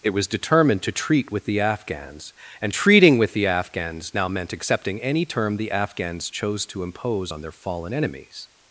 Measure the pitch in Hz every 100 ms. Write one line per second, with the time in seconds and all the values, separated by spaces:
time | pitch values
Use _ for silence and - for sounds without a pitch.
0 | 110 98 95 107 - 160 156 98 - -
1 | - 156 - 101 - 104 107 104 - 76
2 | 69 76 - - - - 104 - 202 208
3 | 180 123 107 110 98 90 90 92 85 82
4 | 80 104 92 95 87 85 - 117 - 101
5 | 127 156 170 - 107 104 107 101 101 -
6 | 87 85 - - 104 104 - 101 90 -
7 | 123 104 90 78 80 - 98 87 85 131
8 | 131 67 - - - _ _